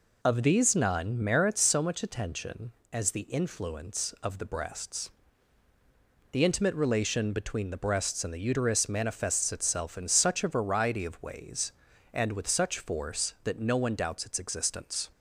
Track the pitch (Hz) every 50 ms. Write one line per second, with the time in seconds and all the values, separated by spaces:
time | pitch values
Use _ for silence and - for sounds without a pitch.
0 | _ _ _ _ _ 127 123 123 117 139 175 233 254 - - 185 123 98 90 82
1 | 82 101 123 120 107 101 110 147 185 208 208 - - - - 147 156 170 170 -
2 | - 196 - - 107 85 80 - - - - - 110 123 - _ _ _ - 117
3 | 107 - - 104 101 - 120 139 185 165 - - 101 85 80 76 80 95 - -
4 | - - - - - 101 98 95 90 - - 80 80 80 - - - - - -
5 | - - - _ _ _ _ _ _ _ _ _ _ _ _ _ _ _ _ _
6 | _ _ _ _ _ _ - 127 151 185 175 - 202 190 170 151 151 131 117 110
7 | 107 - - 120 110 104 101 104 - - - 113 101 92 92 92 - 104 101 95
8 | - - - - - 87 82 85 95 120 127 135 123 117 110 - - - 101 104
9 | 113 113 - - - 92 - - - - - - - - - 90 85 85 - 98
10 | 90 90 - - - 180 180 - - 175 - 123 107 98 98 107 113 117 117 104
11 | 87 82 78 - - - - - - - - - - - _ _ _ _ - -
12 | _ _ - 131 113 110 104 98 - - - - 185 - - - - - 90 78
13 | 73 76 - - - - - _ - 107 90 92 110 113 123 127 127 117 110 -
14 | 90 82 - - - - - - 92 - - - - - - 87 85 _ - -
15 | - - - _